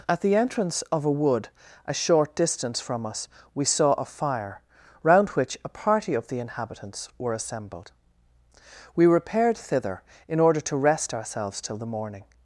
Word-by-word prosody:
At 175 0 +1
the 200 0 +3
entrance 220 -6 +1
of 160 -2 0
a 150 - +3
wood, 140 -7 +1 0.4
a - - -4
short 150 -3 +3
distance 130 -9 0
from 120 -3 -6
us, 110 +1 -6 0.3
we 140 +1 -2
saw 145 0 +5
a - - -3
fire, 125 -10 -5 0.4
round 185 +5 +7
which 135 -3 -2
a - - -9
party 215 -3 0
of 115 - -2
the 130 - -5
inhabitants 110 -4 -9
were 120 -2 -3
assembled. 105 - -9 1.0
We 170 - +7
repaired 215 +7 +4
thither, 100 - -3 0.3
in 160 0 -1
order 165 -1 +5
to 145 - -4
rest 150 +1 +2
ourselves 110 -3 -6
till 110 - -7
the 115 - -9
morning. 110 -3 -8
140 Hz, 170 wpm, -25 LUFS, 110-165 Hz, 1.0 s, round